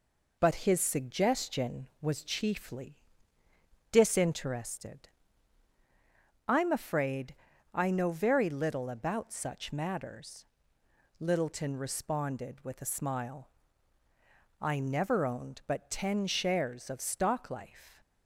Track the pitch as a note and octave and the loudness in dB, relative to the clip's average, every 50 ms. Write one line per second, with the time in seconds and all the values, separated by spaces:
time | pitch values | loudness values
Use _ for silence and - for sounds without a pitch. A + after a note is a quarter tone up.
0 | _ _ _ _ _ _ _ _ - E3 - - - G3+ F#3 F3 - - - D3+ | _ _ _ _ _ _ _ _ 4 4 4 2 2 2 4 4 2 0 0 -2
1 | C3 B2 - - F#3+ A#3 C4 - - - - C#3+ B2 A#2+ C#3 C3+ C3 - _ _ | -4 -4 0 2 4 4 4 2 -2 -4 -2 -2 -2 -2 -4 -8 -10 -12 _ _
2 | D3+ D#3 D#3+ - - - - - - G#3+ G#3 - - - A#2+ B2+ C3+ - D3 _ | -2 -2 -2 -2 -4 -6 -4 0 0 0 -2 -2 -6 -10 -10 -10 -10 -14 -16 _
3 | _ _ _ _ _ _ _ _ _ _ _ _ _ _ - _ _ _ - A3+ | _ _ _ _ _ _ _ _ _ _ _ _ _ _ -20 _ _ _ 8 8
4 | A3 - - F#3+ F3+ E3+ D#3 - - C#3 B2+ A#2+ A#2 - - - - - - C3+ | 8 8 6 4 4 4 2 -2 -4 -4 -4 -4 -6 -8 -10 -10 -12 -14 -16 -16
5 | - _ _ _ _ _ _ _ _ _ _ _ _ _ _ _ _ _ _ _ | -20 _ _ _ _ _ _ _ _ _ _ _ _ _ _ _ _ _ _ _
6 | _ _ _ _ _ _ _ _ _ - A#3 D4+ F4 F4 D#4+ A#3+ - - - D#3 | _ _ _ _ _ _ _ _ _ 2 2 4 4 4 2 0 0 0 0 2
7 | C#3 C3+ C3+ C3+ C3+ - - - - _ _ _ _ _ - - F3+ F#3+ F#3 F#3 | 2 2 0 -4 -6 -8 -12 -20 -20 _ _ _ _ _ -2 0 2 2 4 4
8 | F3+ F3 E3+ D#3+ G3 A3+ C4+ C#4+ A3 E3+ C#3+ C#3 D#3 - - C3+ B2+ B2+ B2 A#2 | 2 2 2 2 4 4 6 4 4 2 0 0 0 0 0 -2 -4 -4 -6 -4
9 | - D#3+ G3 A3+ - - - - - C#3 - - - - - D3 D#3 F3+ F#3+ E3+ | -2 -2 -2 -2 -4 -6 -10 -6 -6 -6 -6 -8 -8 -6 -4 -4 -2 -2 -4 -6
10 | - - A2 A2 D3+ - - - - _ _ _ _ _ _ _ _ _ _ _ | -6 -10 -14 -14 -16 -16 -16 -18 -20 _ _ _ _ _ _ _ _ _ _ _
11 | _ _ _ _ D#3+ E3 F3 E3+ E3 D3+ - - D#3 C#3+ C#3 C3 C3+ C3 - - | _ _ _ _ 0 2 2 2 2 0 -2 -4 -4 -2 -2 -4 -4 -4 -6 -6
12 | - - D#3 D3+ D3 C#3 C3+ A#2+ B2 C3 C#3 C3+ - C3 B2+ - - - - - | -4 -2 -2 -2 0 -2 -4 -4 -6 -10 -10 -10 -10 -10 -10 -6 -6 -6 -4 -2
13 | D3+ C#3 C3 B2+ A#2+ A#2+ C3+ D3 C3+ _ _ _ _ _ _ _ _ _ _ _ | -2 -2 -2 -2 -4 -6 -8 -14 -16 _ _ _ _ _ _ _ _ _ _ _
14 | _ _ _ _ _ _ _ _ _ _ _ _ - D3+ D3 C#3 C3+ C3+ C3+ C#3+ | _ _ _ _ _ _ _ _ _ _ _ _ -2 -2 0 0 0 0 0 0
15 | F#3+ - B3+ G3+ D3 B2+ B2 B2+ C3+ C3+ C3+ - - - C#3+ - - _ - - | 2 2 2 2 2 2 0 -4 -8 -10 -12 -14 -4 -4 -4 -4 -2 _ -6 -4
16 | G3 G3 G3+ G#3 G3 F#3 - - - F3+ F#3 F3+ D3 A#2+ B2 B2 - - C3 B2+ | -2 0 0 0 0 0 -2 0 2 2 2 2 0 -2 -4 -10 -10 -10 -8 -6
17 | - - - _ F#3+ G3 B3 A#3+ - - C3 B2 - - - - - - - - | -4 -6 0 _ 2 2 2 0 -4 -8 -10 -10 -10 -16 -20 -20 -20 -20 -20 -20
18 | _ _ _ _ _ | _ _ _ _ _